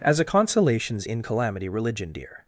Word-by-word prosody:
As 150 +2 +4
a 165 - +3
consolations 190 - +2
in 115 +1 -5
calamity 110 -4 -3
religion 105 -3 -4
dear. - - -14
115 Hz, 170 wpm, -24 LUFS, 105-150 Hz, -, As